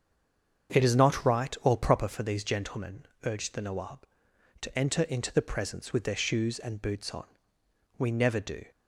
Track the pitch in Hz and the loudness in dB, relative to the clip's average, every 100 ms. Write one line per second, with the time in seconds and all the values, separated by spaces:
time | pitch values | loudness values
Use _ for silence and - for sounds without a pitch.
0 | _ _ _ _ _ _ _ 135 127 120 | _ _ _ _ _ _ _ 4 6 6
1 | 135 - 131 117 131 - 135 117 - 131 | 6 6 2 2 -2 0 2 2 4 2
2 | 104 - 110 104 104 104 95 - 92 98 | 2 -4 -4 -4 -2 -4 -4 -10 -10 -14
3 | - _ 123 107 - - 101 95 92 139 | -20 _ -6 -4 -6 -6 -4 -6 -8 -14
4 | - _ _ _ _ _ - 127 139 - | -20 _ _ _ _ _ -6 -2 0 2
5 | 160 127 - - - - 101 - - 123 | 0 -2 0 0 0 -4 -4 -8 -4 -2
6 | 107 104 - 117 113 113 123 107 107 101 | -2 -2 0 0 0 -4 -8 -6 -4 -4
7 | - - - _ _ _ _ _ _ _ | -6 -10 -12 _ _ _ _ _ _ _
8 | 123 117 123 110 - - - _ | -2 2 2 2 -4 -10 -12 _